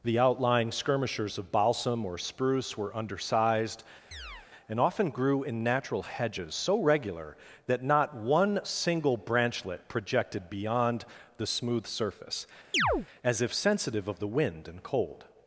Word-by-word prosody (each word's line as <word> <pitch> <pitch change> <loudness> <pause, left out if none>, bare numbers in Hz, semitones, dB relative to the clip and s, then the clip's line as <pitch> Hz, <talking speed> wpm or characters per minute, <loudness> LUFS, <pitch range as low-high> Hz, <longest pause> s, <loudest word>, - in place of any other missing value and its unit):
The 115 0 +1
outlying 120 -2 +4
skirmishers 120 -4 -1
of 100 -4 -9
balsam 120 +1 +2
or 90 -1 -7
spruce 130 +8 -1
were 105 0 -5
undersized, 110 +1 0 0.9
and 110 +1 -5
often 180 - +3
grew 135 +1 +1
in 115 -3 -4
natural 125 +3 0
hedges, 100 -9 -5
so 195 +4 +2
regular 85 - +1 0.3
that 125 0 +1
not 150 +1 +3
one 160 - +3
single 170 -8 +1
branchlet 120 0 -1
projected 95 -4 -2
beyond 115 +2 0 0.3
the 110 - -3
smooth 120 +1 -1
surface, - - -4 0.8
as 120 -2 +2
if 120 - 0
sensitive 155 - +1
of 105 -4 -4
the 105 - -4
wind 105 - -1
and 90 +2 -15
cold. - - -3
120 Hz, 135 wpm, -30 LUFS, 105-135 Hz, 0.9 s, outlying